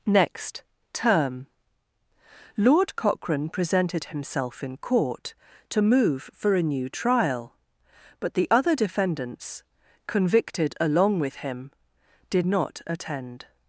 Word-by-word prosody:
Next 205 -2 +2 0.3
term. 135 - +1 1.1
Lord 295 - +5
Cochrane 160 -8 -1
presented 180 -2 0
himself 140 -3 -5
in 130 -1 -7
Court 255 - -1 0.4
to 215 - +1
move 210 - +3
for 205 -2 +1
a 180 - +2
new 135 -5 -2
trial, 140 - 0 0.6
but - - -4
the 180 - +1
other 270 +8 +5
defendants 185 - -3 0.4
convicted 185 -5 +1
along 175 +5 +3
with 140 -3 -2
him. 130 0 -8 0.6
did 180 -2 +2
not 185 -1 -1
attend. 140 -7 -7
175 Hz, 110 wpm, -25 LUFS, 140-210 Hz, 1.1 s, Lord